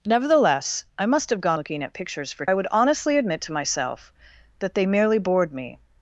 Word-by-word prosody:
Nevertheless, 235 - +3
I 195 - -1
must 290 +6 +1
have 235 -6 -1
gone 165 -3 +1
looking 150 -1 -6
at - - -8
pictures 145 -7 -8
for - - -8
I 190 - +4
would 195 0 -1
honestly 290 +6 +3
admit 200 - 0
to 155 - -7
myself 145 -2 -3 0.5
that 190 -1 -5
they 200 -2 +2
merely 210 +3 +3
bored 185 -3 +1
me. 130 - -11
190 Hz, 200 wpm, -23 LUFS, 155-230 Hz, 0.5 s, I